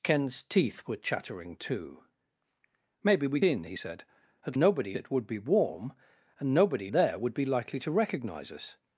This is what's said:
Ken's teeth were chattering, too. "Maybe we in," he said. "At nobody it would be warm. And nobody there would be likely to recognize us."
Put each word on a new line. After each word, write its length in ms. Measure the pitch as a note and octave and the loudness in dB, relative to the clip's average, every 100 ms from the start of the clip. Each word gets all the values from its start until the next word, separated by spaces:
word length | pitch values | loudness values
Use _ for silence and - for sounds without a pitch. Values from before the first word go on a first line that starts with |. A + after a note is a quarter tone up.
Ken's 380 | - D3+ C3+ - | 2 2 2 -6
teeth 460 | - G3+ B2 - - | 0 2 2 -2 -8
were 100 | A2 | -6
chattering, 580 | - - - F#2+ E2+ | -4 -4 -6 -12 -12
too. 460 | E2 - A2+ D#2 B1+ _ _ _ _ _ _ _ _ _ _ | -12 -6 -6 -6 -14 _ _ _ _ _ _ _ _ _ _
"Maybe 240 | G3+ G3+ C#3 | 2 4 2
we 120 | C#3+ | 4
in," 220 | F#3+ A#2 | 4 2
he 140 | E2 | -4
said. 300 | F#2 - E2+ - _ _ _ - | -8 -8 -12 -16 _ _ _ -4
"At 100 | B2+ | 4
nobody 400 | F3 E3 G2+ G2 | 4 4 -4 -6
it 120 | - | -2
would 200 | C3 G#2+ | -2 -2
be 100 | A2 | -6
warm. 540 | A2 G3+ A#2 D#2+ B2 - _ _ _ _ | 2 2 2 -4 -12 -14 _ _ _ _
And 120 | C#3 | 2
nobody 400 | C#3+ G3+ B2+ G2 | 4 4 2 0
there 280 | C3+ D3+ F2+ | 2 2 0
would 140 | A#2 | -4
be 100 | B2+ | -2
likely 320 | C3+ B2+ A2+ C3+ | 0 0 -2 -6
to 100 | D#3 | -2
recognize 600 | F3 G#3+ D3+ A#2 D#2 C#2+ | 0 0 -2 -6 -8 -10
us." 260 | D2+ - - _ | -12 -14 -18 _